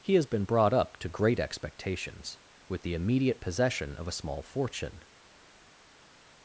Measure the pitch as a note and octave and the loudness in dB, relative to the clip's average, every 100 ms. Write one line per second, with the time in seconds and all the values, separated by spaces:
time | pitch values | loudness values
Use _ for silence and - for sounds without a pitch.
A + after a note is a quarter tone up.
0 | - F#3+ C#3+ G#2+ G2 A2+ G#2 B2 - - | 4 4 4 0 2 6 6 6 2 -4
1 | F2+ - G#2+ G#2+ D2 - D#2+ - G2 F#2 | -10 2 2 2 -2 -6 -10 -8 -6 -6
2 | - - - - - - - F#2 F2 E2 | -6 -12 -14 -16 -20 -20 -8 -6 -4 -2
3 | F#2 C3 C3 A2+ - F2 B2+ - D2 D2 | 0 2 2 0 -4 0 0 0 -6 -6
4 | E2+ - D#2 C#2+ - C3 B2+ - D2 - | -8 -6 -6 -8 -6 -4 -4 -4 -10 -10
5 | - - - - - - - - - - | -20 -20 -20 -20 -20 -20 -20 -20 -20 -20
6 | - - - - | -20 -20 -20 -20